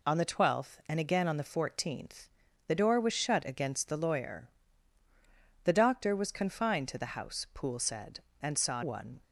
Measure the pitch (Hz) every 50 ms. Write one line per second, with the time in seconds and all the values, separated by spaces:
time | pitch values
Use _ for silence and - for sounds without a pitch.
0 | _ 143 156 170 170 - - - 196 143 123 127 135 - - - _ - 156 165
1 | 160 147 180 185 180 170 151 147 143 - - 165 156 - - - - 175 131 -
2 | - - - - - _ _ _ _ _ _ _ _ - 165 165 208 220 233 240
3 | 226 226 - - - - 226 165 - - 127 - 143 135 135 - - - 151 156
4 | 160 165 160 135 120 - 90 82 - - _ _ _ _ _ _ _ _ _ _
5 | _ _ _ _ _ _ - _ - _ _ _ _ 175 170 202 220 247 262 -
6 | - 208 202 196 202 - - - 202 190 - - 226 226 208 156 135 - - 156
7 | 120 120 - 120 - 113 - - - - - - - 135 120 120 - - 117 107
8 | 101 113 117 - _ _ _ _ - 151 147 - - - 131 120 175 143 110 101
9 | 110 117 127 - - _